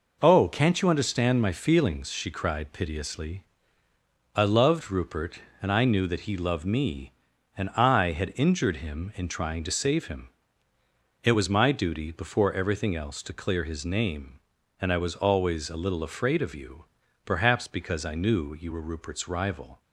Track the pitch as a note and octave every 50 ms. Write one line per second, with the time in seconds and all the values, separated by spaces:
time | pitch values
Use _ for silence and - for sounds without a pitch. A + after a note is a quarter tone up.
0 | _ _ _ _ - D#3 F#3 E3 G#2 E2+ - - C#3+ E3+ F3+ - - F3+ E3 C#3+
1 | B2+ - - - A#2+ B2 B2+ B2 A2 G2 F2 - - D3+ D#3+ E3+ D3+ G2 D2+ C#2
2 | C2+ - - - - F#2 - - - F2 D#2 D2+ D#2 - - - F#2 D2+ D#2 D2+
3 | D2+ - - - D#2+ D#2+ F2 G2 _ _ _ _ _ _ _ _ _ _ _ _
4 | _ _ _ _ _ _ _ G#2+ G#2+ G2+ G#2+ A2+ B2 D3+ E3+ D#3+ - - G2 F#2
5 | E2 - - D#2 E2 E2 - - - - _ _ - G2 G2+ A2 B2+ C3 G#2+ F#2+
6 | F#2 F2 F2 E2 - G#2+ G2+ F2 F2 F2 F2 E2 D#2+ F#2+ G#2+ C3+ D3 G2+ C#2+ C#2
7 | C2+ - _ _ _ _ _ _ _ _ _ - G2 G2 - - A#2 C3 C3 G#2+
8 | F#2 F2 D#2 D#2+ G2 - - - C#3 F3+ F#3 - - G#2 E2+ D2+ D#2+ D#2 D2 D2+
9 | F2 G2+ - - F2+ F2 - - F2 D#2+ D#2+ E2 D#2+ D#2+ - - - C#3 D3 E3
10 | - - D#2+ B1+ B1 - _ _ _ _ _ _ _ _ _ _ _ _ _ _
11 | _ _ _ _ - A#2+ A#2 G#2+ F#2+ E2+ G2 G2+ A#2 C#3 C#3 - G2+ F2 D#2 -
12 | D#2 D#2+ D#2+ - E2+ - - A2+ G#2 F#2+ E2+ F#2+ F#2 G2+ G2+ G2 - G#2+ E2+ D#2+
13 | D2+ D2 - - - - F#2+ - - G#2 F#2 F2 D#2+ D#2 D#2+ D2 D2 F2 F#2 G#2+
14 | A#2 F#2+ D#2 D2 C#2 C2+ C2+ - _ _ _ _ _ _ _ _ G2 F#2 F2+ F2
15 | F2 E2+ - - G2 G2+ G2 F#2+ F2+ F2 E2+ D#2+ C#2+ - E2 D#2+ E2+ G2 F#2 D#2+
16 | D#2+ D2+ - - B2 B2+ D3+ E3 C3 - - D2 C2 B1 C2 D2+ - _ _ _
17 | _ _ _ _ _ - G2 D#2+ A2 A#2+ B2 A#2 - - - F#2 - - F2+ D#2
18 | D#2 D#2+ D#2 E2 F2 A2 A#2 F2+ D2+ C#2+ D2+ D#2 E2+ E2 E2 E2+ D#2 D#2+ E2 D#2+
19 | - - E2+ - - - F2+ F2 F#2+ G2+ F#2 C#2+ C2 C2 C2 _ _ _